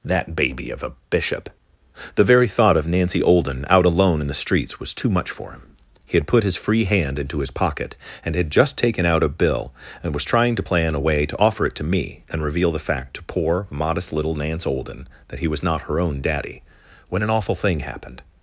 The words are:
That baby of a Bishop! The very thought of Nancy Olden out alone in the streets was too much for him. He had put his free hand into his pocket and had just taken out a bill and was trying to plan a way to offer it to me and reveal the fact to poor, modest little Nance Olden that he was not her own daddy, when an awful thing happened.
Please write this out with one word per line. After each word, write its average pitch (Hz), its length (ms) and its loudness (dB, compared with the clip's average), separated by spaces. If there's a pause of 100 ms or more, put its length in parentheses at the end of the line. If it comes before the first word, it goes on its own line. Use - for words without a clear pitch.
That 85 320 -2
baby 65 360 -4
of 60 100 -8
a 60 120 -8 (180)
Bishop! - 360 -2 (680)
The 107 80 6
very 123 240 6
thought 104 280 4
of 80 120 0
Nancy 90 340 2
Olden 80 480 4
out 92 160 6
alone 87 340 4
in 73 60 -4
the 71 80 -4
streets - 460 -2
was - 160 -2
too - 160 2
much 90 180 0
for - 220 -10
him. - 160 -18 (400)
He - 100 0
had 78 80 2
put 117 180 4
his 98 140 2
free 110 280 0
hand 80 340 0
into 71 200 -4
his 71 120 -4
pocket - 440 -4 (300)
and 85 80 -2
had 87 160 0
just 120 300 2
taken 110 260 0
out 82 160 2
a 80 80 2
bill 71 420 -2 (300)
and 87 100 -4
was 71 120 0
trying 120 320 2
to 101 80 -4
plan 82 340 0
a 71 60 -2
way 76 240 2
to - 120 -8
offer 110 280 2
it - 100 -4
to - 80 -4
me 78 480 -2
and 80 100 -4
reveal 82 300 0
the 78 80 -4
fact 67 360 -6
to - 80 -12
poor, 87 460 -2
modest 80 440 -2
little 78 220 -2
Nance 78 300 -4
Olden 65 400 -6 (220)
that - 120 -10
he 85 100 -2
was 80 140 -2
not 82 260 -2
her 78 100 0
own 78 220 0
daddy, 73 400 -4 (480)
when 110 120 -2
an 107 80 -2
awful 110 260 0
thing 90 260 0
happened. 62 400 -12 (220)